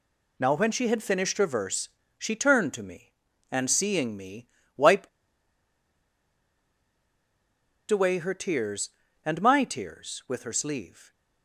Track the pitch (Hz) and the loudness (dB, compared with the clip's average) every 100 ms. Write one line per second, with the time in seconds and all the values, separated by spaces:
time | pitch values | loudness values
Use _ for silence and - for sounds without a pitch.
0 | _ _ _ _ 131 147 220 220 247 226 | _ _ _ _ 0 2 0 0 0 0
1 | - 190 190 - 190 123 95 - - _ | 0 0 0 0 0 0 -2 -6 -8 _
2 | _ _ - 220 285 262 156 - 98 87 | _ _ -8 0 4 4 2 -6 -12 -16
3 | _ _ _ _ _ 131 131 - 202 185 | _ _ _ _ _ -4 0 0 0 0
4 | 120 101 95 104 - _ _ - 147 196 | -2 -6 -12 -16 -20 _ _ 6 6 6
5 | - _ _ _ _ _ _ _ _ _ | 0 _ _ _ _ _ _ _ _ _
6 | _ _ _ _ _ _ _ _ _ _ | _ _ _ _ _ _ _ _ _ _
7 | _ _ _ _ _ _ _ _ - 208 | _ _ _ _ _ _ _ _ -2 2
8 | 185 185 165 185 - 147 104 101 - _ | 2 0 -4 -6 -4 -2 -2 -6 -8 _
9 | _ _ 156 160 220 285 247 127 90 - | _ _ -6 2 4 4 0 -6 -10 -12
10 | - - - 123 120 104 147 143 85 - | -14 -16 -8 -8 -4 -6 -4 -8 -10 -20
11 | - _ _ _ | -20 _ _ _